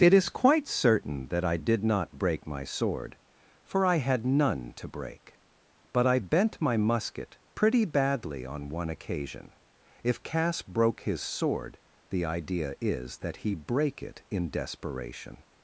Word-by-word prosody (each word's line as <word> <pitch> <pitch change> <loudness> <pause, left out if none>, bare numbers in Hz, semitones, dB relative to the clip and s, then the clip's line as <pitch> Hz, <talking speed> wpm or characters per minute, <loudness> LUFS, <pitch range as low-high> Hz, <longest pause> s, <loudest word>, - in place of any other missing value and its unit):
It 175 +2 +11
is 190 -2 +6
quite 290 +3 +5
certain 75 - +2
that 85 +1 -1
I 85 -1 +2
did 100 +7 +1
not 100 -6 +1
break - - -1
my 70 -2 -5
sword, - - -3 0.5
for 195 0 +1
I 180 -2 +5
had 130 -4 +1
none 130 - +2
to - - -9
break. - - -11 0.5
But 125 0 +3
I 130 0 +5
bent 180 - +2
my 125 -7 +2
musket 110 +1 -1 0.2
pretty 220 +1 +4
badly 135 - 0
on 70 +2 -8
one 80 +3 -4
occasion. 75 -2 -7 0.5
If 125 0 0
Cass 165 +1 0
broke 115 +4 +1
his - - -2
sword - - -2 0.3
the 90 -3 -1
idea 80 -3 -3
is 60 0 -3
that - - -6
he 105 -2 -2
brake 135 - -1
it - - -12
in 90 -5 -2
desperation. - - -7
110 Hz, 155 wpm, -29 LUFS, -, 0.5 s, It